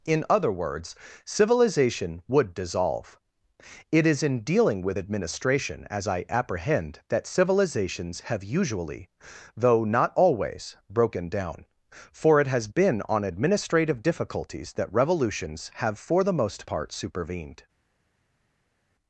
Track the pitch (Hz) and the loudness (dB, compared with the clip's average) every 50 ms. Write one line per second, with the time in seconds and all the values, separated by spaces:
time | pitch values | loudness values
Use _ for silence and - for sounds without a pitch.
0 | _ 160 160 160 - - 180 214 175 123 98 87 87 73 69 80 85 - - - | _ 0 0 0 2 2 2 2 2 0 0 -2 -4 -4 -4 -6 -8 -12 -16 -18
1 | - - - - _ - - - 208 208 240 247 240 220 165 151 135 120 - - | -20 -20 -20 -20 _ -8 2 2 4 4 6 4 4 4 4 2 2 2 2 -2
2 | 98 85 82 87 _ - 123 147 135 95 87 - 92 87 - 95 90 82 64 57 | -6 -6 -8 -10 _ 0 2 2 2 2 -4 -8 -8 -4 -2 0 0 0 -2 -4
3 | - - - _ _ _ _ _ _ _ _ _ - - - - - _ - 160 | -8 -14 -20 _ _ _ _ _ _ _ _ _ -20 -20 -20 -20 -6 _ 2 4
4 | 156 160 151 139 160 143 131 120 107 147 170 226 233 170 110 95 90 98 92 101 | 4 4 2 2 0 -2 -2 -2 -2 0 2 2 4 2 2 0 -2 -2 -2 -2
5 | 85 98 104 104 90 87 - - - 131 135 135 - - 78 67 67 - 104 104 | -4 -4 -4 -4 -4 -4 -6 -2 0 0 0 0 -2 -6 -8 -10 -10 -8 -8 -4
6 | 92 104 92 90 - - - 117 - - 98 85 82 131 156 113 82 76 73 - | -2 -2 -4 -4 -4 -2 -2 -2 -2 -2 -6 -6 -2 0 0 0 -2 -6 -12 -16
7 | _ _ 120 107 - - - 180 185 180 190 196 202 170 - 113 98 87 - - | _ _ -2 -2 -2 -2 2 2 2 4 4 2 2 2 0 -2 -2 -2 -4 -8
8 | 87 87 85 - - - 117 101 98 98 123 180 208 135 113 90 85 73 67 58 | -8 -8 -10 -12 -6 -6 -6 -6 -4 -4 -2 -2 -2 -2 -2 -6 -6 -6 -8 -12
9 | 92 _ _ _ - - - - - - _ 110 117 123 117 113 113 107 110 123 | -14 _ _ _ -20 -20 -20 -20 -20 -18 _ 2 4 6 6 6 4 2 2 2
10 | 151 165 _ 151 180 185 139 101 87 64 - - - - - _ _ _ 101 117 | 0 2 _ 4 4 4 4 0 -4 -6 -6 -10 -14 -16 -18 _ _ _ 2 2
11 | 117 113 - 92 87 85 92 101 92 82 - - - _ _ _ _ _ - - | 2 2 0 -6 -6 -4 -4 -4 -4 -6 -8 -12 -16 _ _ _ _ _ -20 -20
12 | - - _ - - 156 156 143 143 135 131 123 113 107 - 165 185 196 131 101 | -20 -20 _ 2 4 6 6 6 6 4 0 -2 -2 -2 0 2 2 2 2 0
13 | - - 107 107 101 98 85 92 123 170 202 196 - - - 165 165 156 143 117 | -2 0 0 0 0 -2 -2 -2 0 0 0 0 0 0 0 2 2 0 -2 0
14 | 107 160 165 - 139 - - 90 - - - - - - - - 95 65 87 113 | 0 -2 0 0 -6 -6 -6 -8 -8 -8 -10 -12 -12 -8 -4 -4 -4 0 2 2
15 | 135 151 185 165 127 107 95 - - 78 78 80 - - - - 123 113 107 - | 2 2 2 2 2 0 0 -4 -8 -8 -8 -10 -12 -14 -8 -4 -4 -4 -4 -4
16 | - - 160 185 196 202 185 151 113 101 - - - - 101 80 71 - - - | -4 0 2 2 2 2 2 2 0 -2 -2 -10 -10 -6 -4 -4 -4 -6 -8 -8
17 | - 95 - 92 85 76 90 87 78 71 67 - - _ _ _ _ _ _ _ | -8 -6 -6 -6 -6 -6 -6 -8 -10 -12 -14 -18 -20 _ _ _ _ _ _ _
18 | _ _ _ _ _ _ _ _ _ _ _ _ _ _ _ _ _ _ _ _ | _ _ _ _ _ _ _ _ _ _ _ _ _ _ _ _ _ _ _ _
19 | _ | _